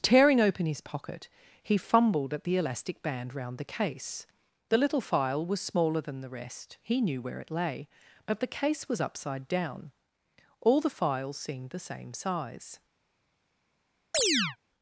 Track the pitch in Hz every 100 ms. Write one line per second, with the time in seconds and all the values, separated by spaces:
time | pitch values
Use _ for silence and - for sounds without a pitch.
0 | - 254 285 262 214 185 165 147 - 143
1 | - - - _ - _ - 208 - 233
2 | 233 165 135 147 - 185 151 120 - 160
3 | 156 127 123 135 123 123 - - 196 -
4 | - - - _ _ _ _ 226 277 285
5 | - 156 131 143 170 196 - 180 165 160
6 | 151 135 131 123 123 - - - - 247
7 | 208 131 123 127 135 160 175 131 143 _
8 | - - - 214 254 - 285 302 - 202
9 | 131 - 143 135 135 180 160 123 151 _
10 | _ _ _ _ _ _ 220 285 285 -
11 | 156 131 135 143 - 131 131 180 - 127
12 | 123 120 196 180 123 127 - - _ _
13 | _ _ _ _ _ _ _ _ _ _
14 | _ 622 427 277 175 131 _ _